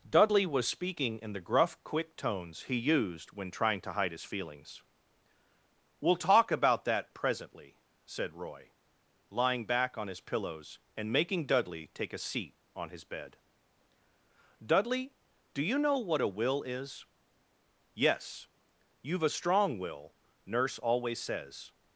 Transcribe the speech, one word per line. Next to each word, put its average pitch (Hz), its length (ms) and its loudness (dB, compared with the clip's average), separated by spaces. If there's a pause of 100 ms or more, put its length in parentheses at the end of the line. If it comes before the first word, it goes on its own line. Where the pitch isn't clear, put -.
Dudley 202 380 6
was 139 220 2
speaking 139 520 -4
in 107 140 -8
the 98 80 -6
gruff 123 420 2
quick - 320 -4
tones 90 480 -4
he 131 120 -2
used 117 580 0
when 95 180 -6
trying 107 300 0
to 92 120 -6
hide 95 180 0
his 82 120 -12
feelings. 78 580 -8 (1200)
"We'll 170 160 4
talk 196 360 6
about 131 340 4
that 110 280 0
presently," 85 640 -4 (260)
said 92 300 -6
Roy, 76 380 -12 (580)
lying 123 380 0
back 123 320 -2
on 104 80 -4
his 92 120 -8
pillows 87 600 -6 (180)
and 107 160 -4
making 170 320 0
Dudley 92 480 0
take 104 200 -6
a - 40 -8
seat 90 380 -8 (200)
on 85 140 -6
his 82 140 -14
bed. 73 340 -10 (1300)
"Dudley, 240 500 2 (400)
do 135 80 -4
you 202 160 0
know 285 220 2
what 170 220 0
a 120 60 2
will 117 360 0
is?" 127 420 -8 (880)
"Yes; - 540 0 (560)
you've 156 200 0
a 156 60 4
strong 175 480 2
will 78 380 -8 (320)
nurse 123 320 0
always 120 400 0
says." 76 540 -8 (220)